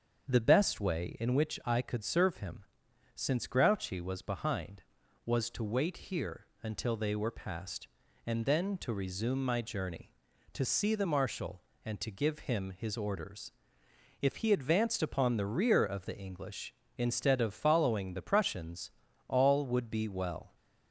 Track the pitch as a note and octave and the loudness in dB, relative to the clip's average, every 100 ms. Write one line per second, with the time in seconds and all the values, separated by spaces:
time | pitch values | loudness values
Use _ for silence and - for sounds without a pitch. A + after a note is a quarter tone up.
0 | _ _ - B2 A2+ E3+ G3+ - G2+ E2 | _ _ 2 2 8 6 6 0 0 0
1 | F2+ - A#2 C3 D#3 - - A#2+ - A#2 | -2 -2 0 2 0 -2 0 0 0 -4
2 | - E3+ F#3 - F#2 - - _ _ _ | 0 2 2 0 -8 -8 -16 _ _ _
3 | _ - - B2+ - B2+ D#3+ G#3+ - F2+ | _ -8 0 0 2 4 4 2 -2 -4
4 | F2 F#2+ - G2 D#3 A2 E2 G2+ _ _ | -4 -4 -4 -4 -2 -2 -4 -12 _ _
5 | _ _ - A#2+ A2+ - G#2+ A#2+ D#3 - | _ _ -2 0 0 -4 -2 0 0 -4
6 | - F#3 F#2+ E2 _ _ A2 G#2+ B2 A2+ | -6 -4 -4 -6 _ _ -6 -2 -2 0
7 | G#2+ G#2 A2 - G#2+ E2+ F#2 - - _ | 0 0 -2 -4 -8 -6 -8 -12 -14 _
8 | _ _ - A#2 A2+ D#3 F#3+ G3 - G#2 | _ _ -4 -2 2 0 0 -4 -4 -2
9 | F#2+ F#2+ A#2 C3+ C3 A#2+ A2+ G#2 F#2 E2+ | -2 -2 -2 0 0 -2 -2 -4 -4 -6
10 | - _ _ _ - - C3 - G#3 G#3+ | -12 _ _ _ -14 -4 -2 0 0 0
11 | F#3+ D3 C3 - F2 - _ _ A2 G#2 | 2 2 0 -2 -6 -8 _ _ -8 -6
12 | - G2 D3 D3+ - A2 F#2+ F2+ A2 G#2+ | -6 0 0 0 -2 -2 -2 -4 -6 -2
13 | G#2 F#2+ D#2+ - - _ _ _ _ _ | -2 -2 -6 -10 -16 _ _ _ _ _
14 | _ _ C3+ - A3 F#3 C3 F3 A3+ - | _ _ -2 0 2 2 4 2 2 0
15 | D3+ - B2 A#2 G2+ B2 A#3+ F3 G2+ G2 | -2 2 2 2 0 0 4 4 4 0
16 | - - F#2+ F2+ G2 - - _ _ - | -6 -8 -8 -8 -8 -8 -12 _ _ -2
17 | A#2+ - C#3 B2+ A2 - D3+ E3 C#3+ G#2+ | -2 2 2 2 2 0 2 4 4 0
18 | F#2+ F2+ - G#3 - - E2 F2+ - _ | -2 -6 2 2 2 -4 -6 -8 -12 _
19 | _ _ - B2+ C3+ C#3+ C3+ B2 A#2 A2 | _ _ -2 4 4 4 2 0 0 -2
20 | A2 F#2+ F#2 D#2+ - _ _ _ _ | -2 -2 -2 -4 -10 _ _ _ _